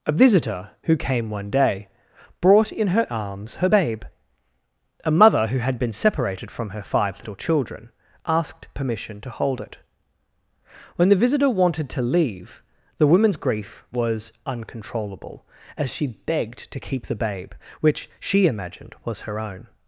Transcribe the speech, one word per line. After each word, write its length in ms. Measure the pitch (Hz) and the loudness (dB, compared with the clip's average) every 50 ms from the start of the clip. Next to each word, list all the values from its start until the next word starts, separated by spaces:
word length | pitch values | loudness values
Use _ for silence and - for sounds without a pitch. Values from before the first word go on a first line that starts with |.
| _ | _
A 120 | - 151 165 | -2 4 6
visitor 520 | 254 254 214 165 - 117 98 90 92 - _ _ _ | 6 6 6 4 2 0 -6 -6 -8 -12 _ _ _
who 120 | - 165 | -2 0
came 320 | 123 - - 131 120 113 107 | 0 0 -2 -2 -2 -2 -4
one 220 | 107 101 101 101 | -6 -6 -6 -2
day 360 | 107 135 139 120 101 95 98 _ _ _ _ _ _ - - _ _ _ | 2 2 2 2 2 -4 -10 _ _ _ _ _ _ -20 -20 _ _ _
brought 300 | - 185 196 214 220 - | 4 6 6 6 4 2
in 160 | 349 - 214 | -2 -2 0
her 180 | 190 170 226 226 - | 2 2 0 0 0
arms 440 | 123 110 104 98 98 98 104 113 - | -2 -4 -4 -4 -6 -8 -10 -10 -4
her 140 | - 180 | -2 0
babe. 380 | 185 190 202 170 123 110 107 - - _ _ _ _ _ _ _ _ _ _ _ _ _ _ _ _ _ _ - | 2 2 2 2 0 -4 -6 -8 -16 _ _ _ _ _ _ _ _ _ _ _ _ _ _ _ _ _ _ -2
A 60 | 156 | 0
mother 380 | 151 170 214 226 165 120 110 101 | 6 8 6 6 6 4 0 2
who 100 | 123 131 | 0 0
had 180 | 113 131 131 | 0 -2 -2
been 140 | 117 127 117 | 0 -2 -2
separated 640 | 113 - - 214 - - 123 101 95 - 123 101 | -2 2 2 2 2 2 -2 -2 -2 -6 -8 -12
from 160 | - - 117 104 | -8 -8 -8 -6
her 140 | 95 107 | -6 -10
five 360 | 98 - - 120 104 98 95 - | -8 -2 0 0 0 0 -4 -8
little 160 | - 110 98 | -12 -12 -10
children 560 | - - - 165 151 123 - - - - 117 _ _ _ _ _ _ _ | -6 -2 0 0 0 0 -2 -8 -14 -14 -18 _ _ _ _ _ _ _
asked 480 | - 160 165 160 - - _ - - _ | 0 0 0 0 -2 -8 _ -20 -10 _
permission 460 | - 139 131 117 104 - - 104 101 | -4 -2 -2 -2 -4 -6 -10 -12 -10
to 80 | - 120 | -10 -12
hold 300 | - - 151 139 131 117 | -4 -2 -2 -2 -2 -4
it. 180 | 107 - - - _ _ _ _ _ _ _ _ _ _ _ _ _ _ _ _ _ _ - - - - _ | -6 -12 -14 -20 _ _ _ _ _ _ _ _ _ _ _ _ _ _ _ _ _ _ -20 -20 -20 -16 _
When 140 | - 175 190 | 2 4 4
the 80 | 202 | 6
visitor 320 | 180 220 240 269 269 285 269 | 4 4 2 4 2 2 2
wanted 400 | 226 185 180 175 160 - 151 123 | 4 4 2 2 2 -2 -4 -4
to 120 | - 143 | -2 -2
leave, 600 | 120 120 147 175 165 123 98 90 87 - - - _ _ _ _ _ _ _ _ | 0 0 2 2 0 0 -2 -8 -14 -16 -18 -20 _ _ _ _ _ _ _ _
the 100 | 156 143 | 4 6
woman's 280 | 160 196 220 214 185 | 6 6 6 4 2
grief 460 | - - 135 113 107 104 - - - _ _ | 0 -2 -2 -2 -2 -4 -8 -14 -20 _ _
was 400 | - 123 117 117 113 110 - - _ _ _ | -2 -2 0 0 0 -2 -2 -6 _ _ _
uncontrollable, 1000 | 135 127 120 113 - - 117 - - - 113 107 101 98 - - - - - _ _ _ - - - - | -6 -6 -6 -8 -10 -10 -12 -12 -6 -6 -4 -4 -4 -8 -10 -10 -14 -14 -14 _ _ _ -20 -20 -18 -6
as 160 | - 143 131 | -4 -4 -4
she 260 | - - 156 131 110 _ | -2 -2 -4 -4 -4 _
begged 520 | _ - 165 156 120 110 - - - - | _ -2 -2 -2 -2 -4 -8 -16 -16 -12
to 80 | - - | -12 -10
keep 280 | - - 135 123 - | -6 -4 -4 -4 -2
the 100 | - 117 | -4 -2
babe 340 | 104 120 107 101 95 90 - - - - - - - | -2 -2 -2 -2 -6 -8 -12 -16 -20 -20 -20 -10 2
which 280 | - 156 147 - - _ _ _ | 2 2 2 2 -8 _ _ _
she 260 | - - - 202 196 | -4 0 2 4 4
imagined 480 | 156 113 104 92 87 - - - 98 - - _ | 4 2 0 -6 -8 -10 -14 -18 -20 -20 -8 _
was 180 | 120 107 - | -6 -6 -4
her 140 | - - 104 | -6 -6 -6
own. 300 | 107 110 104 95 95 107 _ _ _ _ | -6 -6 -6 -8 -10 -14 _ _ _ _